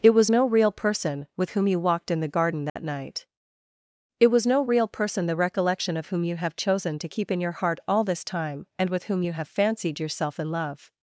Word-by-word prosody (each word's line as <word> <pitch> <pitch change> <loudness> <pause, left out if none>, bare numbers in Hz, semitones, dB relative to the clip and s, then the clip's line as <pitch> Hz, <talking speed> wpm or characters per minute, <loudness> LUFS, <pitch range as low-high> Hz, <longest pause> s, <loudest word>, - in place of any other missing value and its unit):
It 225 - +11
was 225 -1 +6
no 240 +3 +6
real 225 -3 +5
person 170 -10 -2
with 185 0 -2
whom 200 -2 +1
you 185 -2 +3
walked 170 0 0
in 165 -2 0
the 155 -2 -4
garden 165 -3 +1
that 150 +2 -7
night. 150 - -6 0.9
It 235 - +9
was 240 0 +3
no 260 +3 +4
real 240 -4 +3
person 210 -4 -2
the 165 -1 -1
recollection 180 -1 0
of 160 - -7
whom 175 -3 -2
you 170 0 -2
have 165 -1 -4
chosen 190 -6 0
to 165 - -6
keep 210 +4 -5
in 180 -2 0
your 175 -1 -2
heart 170 -2 -1
all 215 +3 +3
this 180 -5 -2
time, 155 -5 -5
and 185 -1 0
with 180 -1 -2
whom 190 -4 -1
you 175 -1 -1
have 160 -2 -6
fancied 200 -7 -1
yourself 155 -1 -3
in 160 0 -4
love. 155 -4 -5
180 Hz, 235 wpm, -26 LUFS, 165-210 Hz, 0.9 s, It